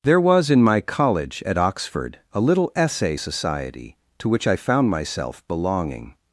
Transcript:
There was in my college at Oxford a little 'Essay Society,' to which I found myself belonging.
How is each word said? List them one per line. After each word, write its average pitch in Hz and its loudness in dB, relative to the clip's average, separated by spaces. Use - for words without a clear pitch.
There 165 4
was 180 4
in 131 6
my 107 4
college 90 -2
at 87 0
Oxford 82 -4
a 101 -2
little 170 2
'Essay 110 0
Society,' 69 -8
to 113 -4
which 113 0
I 98 4
found 127 0
myself 78 -6
belonging. 82 -4